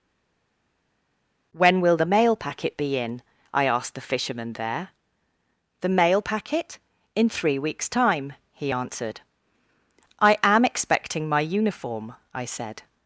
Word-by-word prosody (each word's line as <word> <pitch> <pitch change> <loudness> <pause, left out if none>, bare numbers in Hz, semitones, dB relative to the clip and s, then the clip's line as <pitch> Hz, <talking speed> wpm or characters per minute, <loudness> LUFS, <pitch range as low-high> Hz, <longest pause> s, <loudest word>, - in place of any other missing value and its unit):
"When 180 +2 +5
will 175 -1 +5
the 160 0 +1
mail 220 +5 +4
packet 145 -8 -6
be 140 -2 -2
in?" 120 0 -5 0.3
I 140 - +3
asked 120 -2 -1
the 135 - -11
fisherman 125 -3 -4
there. 115 +12 -5 0.9
"The 180 - -2
mail 185 +2 +4
packet? 255 +11 -4 0.4
In 225 +1 +4
three 150 -9 0
weeks' 155 +2 -3
time," 190 - +1 0.2
he 140 -2 -5
answered. 125 -3 -5 1.0
"I 210 0 +6
am 215 +4 +6
expecting 160 -9 0
my 150 0 +3
uniform," 155 - -3 0.2
I 125 -1 -6
said. 115 -2 -9
155 Hz, 130 wpm, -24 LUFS, 125-200 Hz, 1.0 s, I